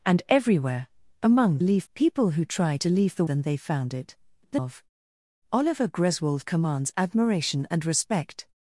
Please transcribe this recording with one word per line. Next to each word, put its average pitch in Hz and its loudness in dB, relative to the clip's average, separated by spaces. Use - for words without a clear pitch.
And 175 4
everywhere, 139 0
among 226 4
leave. 190 2
people 262 2
who 156 0
try 156 -2
to 170 -2
leave 185 2
the 175 0
than 143 0
they 147 -2
found 131 -4
it, 127 -12
the 285 -2
of 131 -6
Oliver 269 0
Greswold 156 -2
commands 156 -2
admiration 185 0
and 160 -2
respect. - -4